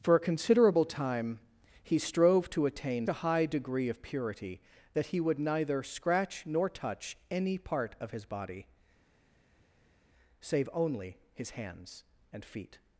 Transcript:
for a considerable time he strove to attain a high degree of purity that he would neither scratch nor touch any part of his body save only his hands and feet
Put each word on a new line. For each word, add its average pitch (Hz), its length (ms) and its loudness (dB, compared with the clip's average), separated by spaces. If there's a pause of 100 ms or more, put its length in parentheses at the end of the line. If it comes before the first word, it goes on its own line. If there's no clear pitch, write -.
for 170 140 6
a 160 40 6
considerable 180 640 6
time 120 540 -4 (440)
he 160 160 0
strove 175 520 4
to 151 140 2
attain 127 420 -2
a 175 120 -2
high 165 300 2
degree 131 420 -2
of 113 120 -4
purity 107 600 -6 (320)
that 151 140 0
he 185 120 -2
would 160 220 2
neither 151 420 0
scratch - 640 -2
nor 160 220 0
touch - 480 -8 (140)
any 190 280 -2
part 131 400 -4
of 113 140 -8
his 107 120 -8
body 98 440 -10 (1700)
save 139 300 -2
only 127 460 -4 (160)
his - 180 -10
hands 90 520 -12 (280)
and 107 140 -12
feet - 320 -12 (220)